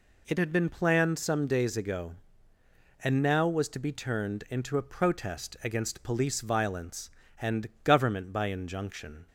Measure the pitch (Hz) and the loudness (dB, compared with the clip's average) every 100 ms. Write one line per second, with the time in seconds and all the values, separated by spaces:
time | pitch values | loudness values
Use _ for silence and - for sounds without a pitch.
0 | _ _ - 160 170 175 170 - 170 165 | _ _ -4 0 2 2 0 2 4 6
1 | 165 160 - 147 139 127 120 110 98 90 | 4 2 0 0 2 2 2 0 -2 -4
2 | 85 85 - - - _ _ _ - _ | -6 -12 -20 -20 -20 _ _ _ -20 _
3 | 135 135 143 151 165 165 143 131 147 139 | 0 2 4 4 4 2 -2 -4 -6 -6
4 | 135 110 104 104 - 123 127 143 131 - | -2 -2 0 -4 -4 -4 -2 -4 -4 0
5 | 180 170 98 85 - - 123 113 113 - | 0 2 -6 -6 -10 -8 -4 -2 -4 -6
6 | - 120 139 - 110 113 107 92 87 - | -4 0 0 -2 0 0 0 -2 -8 -12
7 | - - - - 113 113 107 _ - 147 | -14 -20 -20 -6 -2 -2 -4 _ 4 4
8 | 131 98 92 101 104 95 87 95 101 - | 4 -2 -4 -2 -2 -2 -6 -6 -6 -10
9 | 80 76 85 | -14 -16 -18